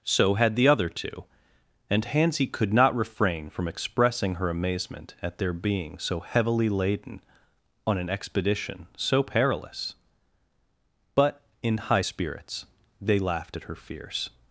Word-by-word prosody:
So 100 Hz, +1 st, +4 dB
had 115 Hz, 0 st, +4 dB
the 125 Hz, +3 st, +6 dB
other 145 Hz, -13 st, +6 dB
two, -, -, -8 dB, 0.6 s
and 105 Hz, +2 st, +2 dB
Hansie 150 Hz, 0 st, +2 dB
could 110 Hz, -4 st, -1 dB
not 125 Hz, +3 st, +7 dB
refrain 105 Hz, -9 st, -1 dB
from 90 Hz, +2 st, -4 dB
expressing 120 Hz, +2 st, +1 dB
her 90 Hz, 0 st, -1 dB
amazement 90 Hz, +2 st, -4 dB
at 85 Hz, 0 st, -6 dB
their 95 Hz, -3 st, -1 dB
being 85 Hz, -2 st, -3 dB
so 85 Hz, -2 st, -2 dB
heavily 115 Hz, +2 st, +2 dB
laden 100 Hz, 0 st, -2 dB, 0.6 s
on 110 Hz, -3 st, +2 dB
an 90 Hz, -1 st, -4 dB
expedition 100 Hz, -2 st, -2 dB
so 135 Hz, 0 st, +3 dB
perilous. 135 Hz, -, -1 dB, 1.2 s
But, 145 Hz, +1 st, +3 dB, 0.2 s
in 115 Hz, -2 st, +1 dB
high -, -, +2 dB
spirits, -, -, -4 dB, 0.3 s
they 100 Hz, 0 st, +3 dB
laughed 85 Hz, -4 st, -3 dB
at -, -, -8 dB
her -, -, -9 dB
fears. -, -, -6 dB
100 Hz, 140 wpm, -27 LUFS, 90-120 Hz, 1.2 s, not